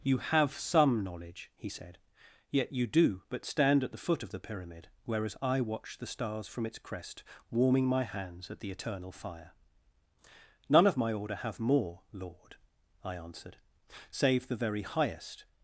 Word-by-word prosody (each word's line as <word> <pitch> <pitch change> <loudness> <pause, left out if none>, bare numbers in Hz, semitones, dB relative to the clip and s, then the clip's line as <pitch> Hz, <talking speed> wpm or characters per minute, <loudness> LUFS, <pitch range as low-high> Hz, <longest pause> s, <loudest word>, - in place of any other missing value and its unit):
"'You 135 -1 +3
have 150 0 +3
some 140 - +4
knowledge,' 85 -1 -10
he - - -8
said, - - -12 0.5
'yet 140 -2 +1
you 125 -3 0
do 115 - +4
but 125 - -6
stand 140 -2 +4
at 130 - -4
the - - -11
foot 170 -7 0
of 110 - -8
the - - -8
pyramid, 85 -5 -10 0.2
whereas 110 -2 -2
I 130 0 +1
watch 110 -3 -4
the - - -8
stars 110 -3 -5
from 115 +3 -4
its 110 - -7
crest, - - -10 0.3
warming 130 +2 +4
my 130 0 +2
hands 90 -5 -8
at - - -10
the 100 - -6
eternal 95 -2 -7
fire.' 85 -3 -12 1.2
"'None 170 +5 +10
of 180 -9 +4
my 115 -2 +1
order 105 -1 -4
have 115 0 -6
more, 115 -8 +1
lord,' 95 -4 -13 0.5
I 90 -1 -5
answered, 85 -1 -13 0.5
'save 130 -2 +3
the 125 - -2
very 105 -2 -2
highest.' - - -3
110 Hz, 175 wpm, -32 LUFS, 95-130 Hz, 1.2 s, None